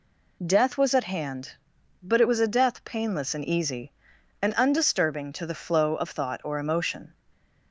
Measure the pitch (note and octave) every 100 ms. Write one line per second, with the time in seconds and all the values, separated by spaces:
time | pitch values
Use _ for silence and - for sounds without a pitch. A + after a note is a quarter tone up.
0 | _ _ _ _ E3+ F#3+ B3+ - C4+ C4
1 | F#3 F#3 C#3+ C3 C3 - _ _ _ _
2 | F3+ A3+ A#3 A3+ A3+ A#3 B3+ - - A3+
3 | A3 F3 C3+ D3+ D3 E3+ D3+ B2 C3 _
4 | _ _ _ _ G#3 A3 C4 D4 - -
5 | D#3+ D3 C#3+ - E3 D#3+ - E3 D3+ D#3
6 | E3+ - C3 B2+ D3 D3 D3 E3+ E3+ -
7 | D3+ _ _ _ _ _ _